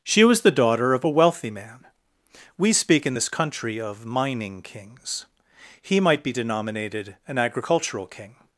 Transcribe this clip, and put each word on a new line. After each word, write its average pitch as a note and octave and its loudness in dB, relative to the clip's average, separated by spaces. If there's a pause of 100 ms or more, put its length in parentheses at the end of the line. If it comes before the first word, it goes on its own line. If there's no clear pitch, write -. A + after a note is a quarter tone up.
She - 4
was A#3 6
the G3 6
daughter B2 2
of C3 0
a E3+ 0
wealthy D#3+ 2
man. G#2+ -16 (720)
We G#3 2
speak D#3 2
in C3 -2
this A#2+ -4
country A#2 -6
of G#2+ -10
'mining A2+ -6
kings;' - -14 (540)
he G3 0
might D#3+ 4
be C3 -4
denominated G#2+ -4 (100)
an C3+ -4
'agricultural A#2+ -2
king.' G#2 -18 (220)